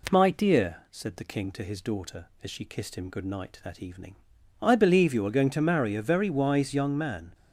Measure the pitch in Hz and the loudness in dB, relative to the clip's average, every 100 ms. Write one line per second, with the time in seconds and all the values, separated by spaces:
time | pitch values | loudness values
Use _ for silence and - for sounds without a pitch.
0 | - 190 190 - 208 151 90 85 _ - | 4 4 4 4 4 4 2 -4 _ -12
1 | 113 - - 113 98 - 95 101 - 101 | -12 -10 -8 -6 -6 -8 -10 -8 -4 -6
2 | 90 - 85 _ 98 - 107 - 104 - | -6 -14 -16 _ -14 -12 -10 -10 -10 -10
3 | 90 95 95 101 90 - 92 87 92 90 | -10 -8 -6 -8 -10 -12 -14 -12 -14 -14
4 | 87 98 _ _ _ _ 208 240 196 185 | -18 -20 _ _ _ _ 2 4 6 6
5 | 170 123 101 123 135 151 156 170 113 104 | 4 2 2 2 2 2 0 2 0 -2
6 | 113 175 208 139 139 143 139 139 139 143 | 0 0 0 0 2 0 0 -2 -2 -2
7 | 156 90 87 - _ | -4 -8 -12 -20 _